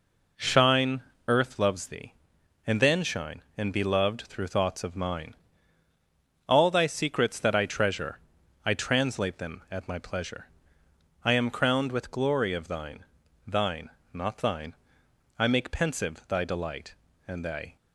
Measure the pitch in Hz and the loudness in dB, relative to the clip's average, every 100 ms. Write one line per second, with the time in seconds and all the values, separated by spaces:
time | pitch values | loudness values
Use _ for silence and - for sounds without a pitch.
0 | _ _ _ _ - 131 127 131 131 131 | _ _ _ _ 4 6 6 4 2 -4
1 | - _ - 120 127 - 101 92 - - | -10 _ 0 2 2 2 2 2 -10 -12
2 | - _ _ _ _ _ - 110 135 175 | -16 _ _ _ _ _ -2 2 4 2
3 | 165 - 78 - _ - 101 101 98 95 | -2 -4 -6 -12 _ -4 -2 0 2 2
4 | 101 117 - - 92 104 92 - 90 90 | 2 -2 -10 -6 -2 0 0 -2 -8 -4
5 | 90 85 78 - _ _ _ _ _ _ | -4 -4 -10 -18 _ _ _ _ _ _
6 | _ _ _ _ - 131 175 175 165 - | _ _ _ _ 2 4 6 4 0 0
7 | 151 - 120 - 110 104 101 - 101 92 | -2 2 0 2 2 2 0 2 0 0
8 | 73 - _ _ _ _ 107 104 - 127 | -8 -10 _ _ _ _ -2 -2 0 2
9 | 135 - 95 - 82 82 - 95 - 90 | 2 0 -4 -4 -10 -10 -10 -10 -6 -10
10 | - 92 85 - - _ _ _ _ _ | -6 -6 -6 -12 -18 _ _ _ _ _
11 | _ _ 117 123 120 - 131 131 135 123 | _ _ 2 4 2 2 2 2 0 -4
12 | - 127 135 143 104 87 82 82 76 - | -4 -2 0 0 0 -2 -4 -8 -8 -14
13 | - _ _ _ - 101 101 80 78 _ | -20 _ _ _ -2 0 0 -4 -12 _
14 | _ 87 92 - 117 82 78 - _ _ | _ -6 -6 -2 -2 -2 -8 -14 _ _
15 | _ _ _ - 117 123 - - 165 - | _ _ _ 0 2 2 0 -2 -2 -2
16 | 87 78 - 95 90 87 82 76 - - | -6 -6 -4 -2 0 -2 -4 -8 -14 -20
17 | _ _ - 90 85 76 85 _ _ | _ _ -10 -8 -6 -8 -10 _ _